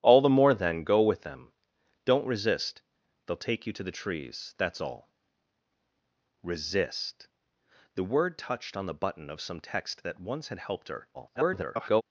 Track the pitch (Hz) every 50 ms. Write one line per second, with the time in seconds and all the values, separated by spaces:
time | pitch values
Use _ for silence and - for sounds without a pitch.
0 | - 120 120 135 139 143 135 135 139 139 127 101 92 85 82 82 78 - 101 107
1 | 110 107 95 - - 80 67 127 - - _ _ _ _ _ _ _ _ _ _
2 | _ - 127 143 - 127 120 101 101 113 87 - - - - - _ _ _ _
3 | _ _ _ _ _ - 87 - - - 117 - - - - - 92 92 - -
4 | - 101 87 78 69 60 - - - - _ - 98 85 - - - 67 60 -
5 | _ _ _ _ _ _ _ _ _ _ _ _ _ _ _ _ _ _ _ _
6 | _ _ _ _ _ _ _ _ - 87 87 80 76 - 92 98 87 - - -
7 | - - - _ - _ _ _ _ _ _ _ _ _ _ _ _ _ _ -
8 | 92 95 120 147 170 180 165 - - - 127 113 - - - 101 95 92 76 -
9 | 95 95 - - 78 71 76 80 - - 90 85 - - - 101 - - - -
10 | _ 87 - - 90 110 131 156 - - - 92 - - 98 - _ - 76 55
11 | - _ _ - - _ _ - 151 180 185 - 82 64 - - - - 107 110
12 | - _